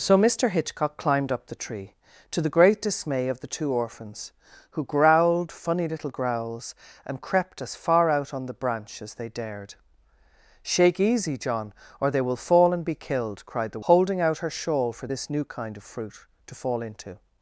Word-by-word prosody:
So 195 - +6
Mister 230 +4 +4
Hitchcock 150 -4 -2
climbed 140 -3 +1
up 125 - -3
the - - -10
tree, 100 -4 -9 0.4
to - - -1
the 155 -1 -2
great 195 +5 +7
dismay 145 -11 -2
of 130 -1 -4
the - - -12
two 150 -3 -2
orphans, 115 -3 -5 0.4
who 155 - -4
growled 160 +4 +5
funny 170 0 -2
little 155 -2 -6
growls 115 -2 -4 0.3
and 135 -1 -8
crept 185 -1 -1
as - - -7
far 165 0 +4
out 145 -1 0
on 130 -1 -6
the 125 - -11
branch 115 -3 -5
as 105 - -11
they 115 -1 -9
dared. 105 -4 -9 0.9
"Shake 180 0 +4
easy, 200 - +1
John, 115 -5 -4 0.3
or 140 - +2
they 140 -1 +1
will 125 -1 -4
fall 175 0 +7
and 175 -1 -3
be 165 -1 -3
killed," 115 -8 -5
cried 110 -4 -5
the 110 - -10
holding 185 +1 +5
out 160 -2 +2
her 165 -2 -4
shawl 140 -7 -1
for 125 +3 -11
this 135 +2 -6
new 145 0 -2
kind 110 -5 -9
of 100 - -18
fruit 110 -4 -11 0.2
to - - -16
fall 120 -3 -3
into. 105 -4 -12
140 Hz, 195 wpm, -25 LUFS, 115-170 Hz, 0.9 s, great